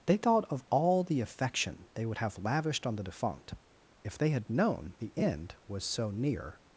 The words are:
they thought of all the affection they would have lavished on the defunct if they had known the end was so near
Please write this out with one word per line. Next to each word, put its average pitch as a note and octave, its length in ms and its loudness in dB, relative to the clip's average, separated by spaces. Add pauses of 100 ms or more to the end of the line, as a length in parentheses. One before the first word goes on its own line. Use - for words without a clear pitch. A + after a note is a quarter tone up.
they F#3 100 6
thought A3+ 320 4
of C3 200 -2
all F3 340 4
the D#3 180 2
affection - 720 -2
they A2+ 120 -4
would A2+ 140 -4
have A2 220 -2
lavished C#3+ 480 0
on A#2 100 -2
the G2+ 80 -6
defunct F#2 500 -6 (500)
if - 120 -8
they D3+ 140 2
had B2+ 180 0
known A#2 500 0
the - 180 -8
end F#2 400 -2 (100)
was G2 180 -6
so A2 260 -2
near A#2+ 500 -4 (160)